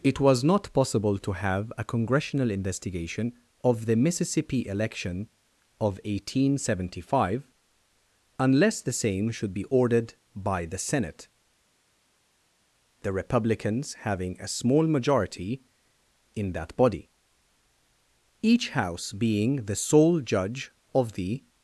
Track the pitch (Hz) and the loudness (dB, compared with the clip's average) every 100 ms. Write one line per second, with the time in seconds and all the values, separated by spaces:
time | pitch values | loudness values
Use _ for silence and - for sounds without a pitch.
0 | 139 131 139 127 143 202 - - 131 117 | 0 4 4 4 4 2 0 0 2 2
1 | 104 98 - 92 101 95 113 - 117 120 | 0 0 -4 -4 -2 -2 -4 -8 -4 -2
2 | 113 135 - 139 123 98 95 90 104 90 | 0 0 0 -2 0 -2 -4 -6 -6 -6
3 | 82 - 117 - _ _ 127 113 110 113 | -6 -4 -6 -8 _ _ 0 0 2 2
4 | 147 175 175 - 151 127 101 98 110 - | 2 0 -2 -2 -2 -4 -2 -4 -4 -4
5 | 98 90 110 _ _ _ _ _ 110 95 | -6 -6 -10 _ _ _ _ _ -2 -2
6 | 104 101 - 131 135 139 - 95 90 - | -6 -6 -4 0 2 2 0 -2 -4 -8
7 | - 135 95 117 - _ _ _ _ _ | -2 0 0 -2 -8 _ _ _ _ _
8 | _ _ _ - 131 135 208 - - - | _ _ _ 0 2 4 4 0 -6 -2
9 | 113 95 110 117 104 95 92 131 123 117 | -2 -2 -4 -4 -6 -6 0 2 4 2
10 | 117 _ _ 101 98 92 85 90 - 143 | 0 _ _ -6 -2 -2 -4 -8 -4 -2
11 | 87 - - _ _ _ _ _ _ _ | -4 -8 -20 _ _ _ _ _ _ _
12 | _ _ _ _ _ _ _ _ _ _ | _ _ _ _ _ _ _ _ _ _
13 | 104 95 - 123 110 107 107 113 - - | -4 -4 0 0 2 0 0 -4 -6 -8
14 | 110 95 92 90 98 - 123 147 160 147 | -6 -4 -4 -8 -10 -2 2 4 4 2
15 | 120 135 92 - 90 127 _ _ _ _ | 2 0 0 -6 -8 -8 _ _ _ _
16 | _ _ _ - 98 85 80 - 123 95 | _ _ _ -6 -4 -4 -8 2 2 2
17 | - _ _ _ _ _ _ _ _ _ | -12 _ _ _ _ _ _ _ _ _
18 | _ _ _ _ 220 240 - 143 92 85 | _ _ _ _ 4 4 2 -2 -2 -6
19 | - 101 117 104 110 139 104 98 - 151 | -10 -2 2 2 2 0 -2 -4 4 6
20 | 160 175 117 104 95 131 - _ _ 135 | 6 4 0 -2 -2 -6 -12 _ _ 0
21 | 117 101 92 131 _ _ | 0 -4 -6 -6 _ _